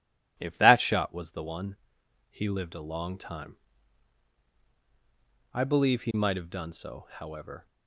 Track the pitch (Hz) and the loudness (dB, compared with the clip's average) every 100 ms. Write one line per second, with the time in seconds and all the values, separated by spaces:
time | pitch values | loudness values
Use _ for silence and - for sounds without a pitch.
0 | _ _ _ _ 85 - 110 123 - 98 | _ _ _ _ -10 6 8 8 6 0
1 | 80 87 82 - 78 82 98 98 _ _ | 0 -6 -10 -8 -8 -6 -6 -10 _ _
2 | _ _ _ - 104 98 87 87 78 82 | _ _ _ -6 -4 -2 -6 -8 -6 -6
3 | 87 92 - 82 - - _ _ _ _ | -4 -8 -10 -10 -12 -18 _ _ _ _
4 | _ _ _ _ _ _ _ _ _ _ | _ _ _ _ _ _ _ _ _ _
5 | _ _ _ _ _ 120 135 147 139 123 | _ _ _ _ _ -4 2 4 4 2
6 | - 107 104 92 87 92 82 - - - | 0 2 2 0 -4 -8 -8 -10 -12 -14
7 | - - 78 78 76 71 _ _ | -16 -14 -10 -10 -12 -16 _ _